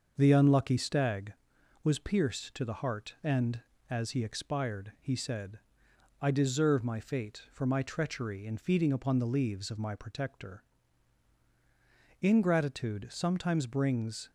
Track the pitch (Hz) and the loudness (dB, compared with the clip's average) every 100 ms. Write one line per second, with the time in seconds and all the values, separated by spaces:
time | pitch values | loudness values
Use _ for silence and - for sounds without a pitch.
0 | _ - 139 143 139 139 - 127 - 147 | _ 4 6 8 8 6 2 -2 0 0
1 | 131 101 101 - _ _ _ _ 156 143 | 0 -2 -8 -16 _ _ _ _ 0 0
2 | - 202 135 - - - 113 104 135 104 | 0 0 0 -2 -12 -8 -6 -4 -4 -6
3 | - - 156 135 120 117 _ _ _ 120 | -10 -8 0 2 0 -2 _ _ _ -6
4 | 113 135 110 - - 143 127 101 98 - | -2 -4 -4 -8 -6 -4 -4 -6 -12 -12
5 | - 127 - 113 98 107 _ _ _ _ | -6 -4 -4 -6 -8 -14 _ _ _ _
6 | _ _ 139 139 135 131 156 139 120 110 | _ _ 0 2 0 2 2 2 0 -6
7 | - 135 107 - - - 127 135 135 - | -4 -6 -6 -14 -20 -4 0 0 -2 -4
8 | 151 - 117 98 107 110 - 180 160 135 | -4 -4 -6 -6 -6 -6 0 2 2 0
9 | 139 131 120 139 123 98 98 107 110 101 | 0 0 2 0 0 -4 -8 -6 -6 -8
10 | 110 - 135 _ 98 95 _ _ _ _ | -10 -8 -8 _ -16 -16 _ _ _ _
11 | _ _ _ _ _ _ _ _ _ _ | _ _ _ _ _ _ _ _ _ _
12 | _ _ 185 226 180 165 147 - 117 104 | _ _ 4 4 6 4 2 -2 -4 -4
13 | 117 - 175 180 175 160 123 135 139 123 | -8 -2 0 0 2 0 0 0 2 2
14 | 110 110 - | -2 -8 -12